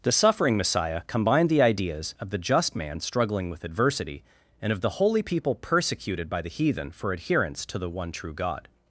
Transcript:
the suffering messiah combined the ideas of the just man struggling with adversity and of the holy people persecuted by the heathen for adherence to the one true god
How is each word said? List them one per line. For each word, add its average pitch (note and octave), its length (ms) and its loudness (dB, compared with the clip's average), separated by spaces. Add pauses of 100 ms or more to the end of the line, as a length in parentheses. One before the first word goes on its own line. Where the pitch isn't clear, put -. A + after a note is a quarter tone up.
the - 80 4
suffering F3 460 4
messiah E2+ 480 0
combined B2 440 4
the D3+ 120 4
ideas F#2+ 580 2
of G2 120 -8
the G2+ 80 -2
just C3+ 360 0
man D#2 260 -4
struggling G#2 500 -2
with E2 120 -10
adversity E2 600 -2 (360)
and G#2+ 140 0
of G2 80 -2
the A2 160 -2
holy A3 240 2
people D#3+ 320 -2
persecuted G#2+ 720 -2
by F2 140 -2
the E2 80 -8
heathen F2+ 400 0
for F#2+ 240 -4
adherence F2+ 540 -2
to - 100 -8
the F2+ 120 -4
one E2+ 220 -6
true D#2+ 220 -10
god F2 340 -4 (240)